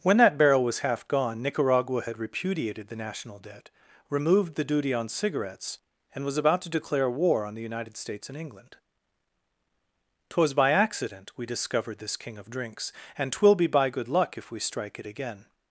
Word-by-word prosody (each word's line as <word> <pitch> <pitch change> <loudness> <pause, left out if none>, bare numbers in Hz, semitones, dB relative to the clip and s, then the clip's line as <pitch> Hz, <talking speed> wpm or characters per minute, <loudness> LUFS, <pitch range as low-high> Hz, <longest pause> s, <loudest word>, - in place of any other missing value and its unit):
When 195 +3 +6
that 240 -11 +8
barrel 140 -3 +7
was 120 -2 -1
half 125 -4 -2
gone 120 -5 -1
Nicaragua 130 -3 +2
had 115 -1 -7
repudiated 110 - -4
the 115 - -11
National 110 -2 -9
debt, 100 - -18 0.4
removed 165 +4 +2
the 150 - 0
duty 145 -3 0
on 115 -1 -3
cigarettes 115 - -4 0.4
and 140 - -6
was 140 +1 -1
about 155 +4 +4
to 175 - -9
declare 145 -5 0
war 130 -4 +2
on 105 - -9
the 110 - -10
United 115 -1 -7
States 105 -1 -8
and 135 - -12
England. 145 -12 -13 1.5
"'Twas 155 -5 +2
by 135 -1 +6
accident 150 - +1
we 120 - -6
discovered 115 -2 -3
this 105 0 -4
king 115 -3 -12
of 105 +1 -16
drinks, 120 -3 -6 0.3
and 135 -2 -2
'twill 205 +5 +7
be 175 -3 +3
by 140 -4 +4
good - - -6
luck - - +1
if - - -16
we - - -9
strike 105 - -4
it - - -12
again. 105 -1 -9
130 Hz, 185 wpm, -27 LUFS, 115-150 Hz, 1.5 s, that